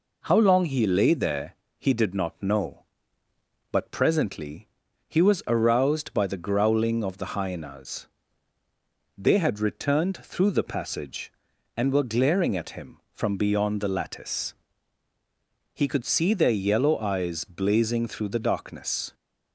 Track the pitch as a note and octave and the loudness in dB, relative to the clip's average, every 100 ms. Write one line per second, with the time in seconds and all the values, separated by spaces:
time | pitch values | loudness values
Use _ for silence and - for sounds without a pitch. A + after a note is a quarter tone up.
0 | _ _ - F#3+ G#3 F#3 F3 C3+ G#2 F#2 | _ _ 2 4 6 4 4 2 2 4
1 | B2 D#3 F2+ C#2+ D2+ _ _ _ C#3 A2+ | 4 2 0 -2 -6 _ _ _ -2 2
2 | G#2 F#2+ E2+ _ F#2+ G#2+ E2 - _ _ | 0 0 -2 _ 0 0 0 -8 _ _
3 | _ _ _ _ _ _ _ G2 - - | _ _ _ _ _ _ _ -2 -2 0
4 | C#3 D#3+ A2 - D2 D#2+ - _ _ _ | 2 2 -2 -4 -10 -10 -16 _ _ _
5 | _ D#3+ F#3+ G3+ - A#2 A2+ A#2+ C#3 D#3 | _ 2 2 2 0 2 4 4 2 -2
6 | - A2+ G2 F#2+ F#2 G2+ G#2+ A2 A2+ A2+ | -4 -2 -2 -2 -2 0 2 2 0 -2
7 | G2+ F#2+ F#2 G2+ F#2+ F2+ C#2+ C#2 C2+ - | -4 -6 -6 -4 -4 -6 -8 -14 -14 -14
8 | - _ _ _ _ _ _ _ _ _ | -16 _ _ _ _ _ _ _ _ _
9 | _ - G2+ F#3+ E3 G#2 G#2+ - - D3 | _ -2 2 2 2 0 -2 0 0 0
10 | F#3 F#3 - - G3+ C3 - F#2 D#2 - | 0 -6 -10 0 2 2 -2 -6 -6 -8
11 | C#2+ - - _ _ _ _ - C3 C#3 | -8 -10 -14 _ _ _ _ -4 0 0
12 | C3 A2+ C3 F#3+ D#3 F#2+ - - C2+ - | 0 0 2 2 0 -2 -6 -12 -14 -18
13 | _ - G#2+ G2 G#2 G#2 G#2 G#2 G2 F#2+ | _ -4 -2 0 0 2 0 -2 -2 -2
14 | - - - - - _ _ _ _ _ | -4 -10 -8 -8 -8 _ _ _ _ _
15 | _ _ _ _ _ _ _ - C#3+ C3+ | _ _ _ _ _ _ _ -2 0 0
16 | - - E3+ G3+ C#3 G#2+ F#2+ G#2+ C#3+ D#3 | -2 0 0 2 2 2 2 2 2 0
17 | G#2+ F#2+ F2 E2 - F2 G2 A2 A2 A#2 | -2 -2 -2 -4 -10 -4 2 2 2 -2
18 | A#2 - G#2 A2+ A2+ F#2 - D2 - - | -4 -4 -4 -2 -2 -2 -6 -12 -8 -8
19 | - _ _ _ _ | -8 _ _ _ _